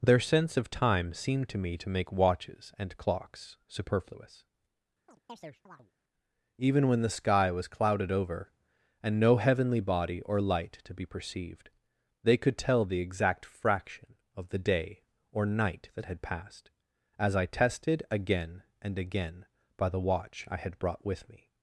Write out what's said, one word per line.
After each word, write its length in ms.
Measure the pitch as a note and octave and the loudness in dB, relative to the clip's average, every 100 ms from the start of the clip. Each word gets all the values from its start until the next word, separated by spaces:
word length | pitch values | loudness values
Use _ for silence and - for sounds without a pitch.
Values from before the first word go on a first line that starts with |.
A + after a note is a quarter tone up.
Their 160 | B2 B2 | 6 4
sense 380 | - D#3+ E3 - | 4 2 2 -2
of 140 | A#2 | -4
time 420 | - B2 F#2 F2 | 0 2 2 0
seemed 340 | E2 - C3+ C3 | -6 -4 -4 -2
to 100 | G#2 | -4
me 180 | F2+ E2+ | -4 -6
to 140 | - | -4
make 200 | F#2 F2+ | -4 -2
watches 640 | F#2+ F#2 F2+ - - - - | 4 4 2 -6 -18 -20 -10
and 180 | F#2+ - | -10 -4
clocks 640 | - F#2 - - - - _ | -4 -4 -8 -20 -20 -20 _
superfluous. 760 | - - G2 - - - - _ _ _ _ _ _ _ G#3+ - A#3 D#3 C3 G3 F3 A2 _ _ _ _ _ _ - | -12 -4 -4 -4 -20 -20 -20 _ _ _ _ _ _ _ -20 -20 -18 -18 -20 _ -20 -20 _ _ _ _ _ _ 0
Even 280 | C3 C#3 C3+ | 2 4 4
when 140 | A#2+ | 4
the 80 | A2+ | 2
sky 420 | - - G2+ F#2+ | -2 2 4 4
was 160 | F2+ - | 0 -6
clouded 440 | - G#2+ G#2 F#2 | 0 0 2 0
over 420 | F#2+ F#2 E2+ - _ _ _ _ _ | 0 0 -6 -10 _ _ _ _ _
and 160 | A2+ G#2+ | -2 4
no 200 | A2+ A#2+ | 6 6
heavenly 420 | A#2 B2+ B2+ A#2+ | 4 2 2 0
body 400 | G2 F2+ E2+ F2 | 0 0 0 -6
or 160 | - G#2 | -2 0
light 340 | G2+ E2+ F2 - | 2 0 -2 -16
to 100 | - | -16
be 140 | F2+ F#2 | -12 -10
perceived, 640 | F#2+ - G2 F2 E2+ - _ _ _ _ _ | -10 -10 -10 -10 -14 -20 _ _ _ _ _
they 140 | A2+ A#2+ | 2 4
could 220 | C#3 A#2+ | 4 0
tell 260 | - B2 | 0 2
the 160 | G2 F2+ | 2 -2
exact 460 | F2+ F#2 G2 F#2 - | -4 0 0 0 -10
fraction 720 | - A2+ G2 - - - - _ - | -2 0 0 -4 -20 -20 -20 _ -14
of 120 | F2+ | -6
the 100 | G2 | -2
day 440 | F#2 F2+ E2+ F#2+ _ _ _ | 2 0 0 -14 _ _ _
or 140 | G#2+ G#2 | -2 0
night 420 | G#2+ G#2 - - | 0 0 -2 -14
that 100 | - | -12
had 160 | G2+ F2 | -10 -10
passed, 480 | - E2+ - - _ _ _ _ _ - | -8 -8 -10 -20 _ _ _ _ _ -2
as 160 | G#2 | 0
I 120 | G2 F2+ | 0 -2
tested 560 | - B2 - - D#3+ - | 2 0 2 -4 -4 -2
again 540 | G#2+ F#2+ F#2 E2 F2+ _ _ | -4 0 -2 -2 -12 _ _
and 160 | G#2 F#2+ | -8 -6
again 480 | F#2 G2+ E2+ F2+ - _ _ - | -4 -4 -6 -10 -20 _ _ -4
by 100 | F#2+ | -2
the 120 | F#2 | 0
watch 460 | F#2 F#2 - - - | 0 0 -2 -16 -10
I 60 | F2 | -8
had 220 | F#2+ - | -8 -4
brought 280 | F2 F2+ G2+ | -4 -4 -6
with 200 | F#2 - | -6 -10
me. 220 | - _ _ | -20 _ _